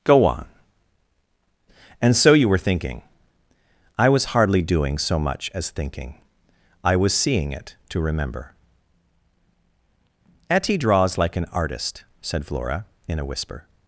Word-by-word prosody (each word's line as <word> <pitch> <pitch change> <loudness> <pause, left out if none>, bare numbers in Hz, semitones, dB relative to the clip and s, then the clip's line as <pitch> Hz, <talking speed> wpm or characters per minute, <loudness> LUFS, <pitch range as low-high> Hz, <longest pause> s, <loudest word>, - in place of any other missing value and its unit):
"Go 140 -4 +7
on. - - -1 1.6
And 120 +1 +5
so 135 +6 +8
you 140 -7 +6
were 95 - +4
thinking" 85 -10 -3 1.0
"I 125 +3 +5
was 135 0 +3
hardly 105 -6 +3
doing 75 -4 -1
so 80 +1 0
much 70 -3 -4
as - - -5
thinking. 70 - -10 0.7
I 90 +1 +3
was 95 +1 +2
seeing 70 - +1
it 70 - -12
to - - -4
remember." 80 -5 -5 2.0
"Etty 195 +4 +2
draws 95 - +2
like 85 -2 0
an 90 -2 -3
artist," - - -5 0.2
said - - -5
Flora, 70 - -6 0.2
in 80 -3 -5
a 70 - -5
whisper. 70 0 -8
90 Hz, 135 wpm, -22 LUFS, 75-120 Hz, 2.0 s, so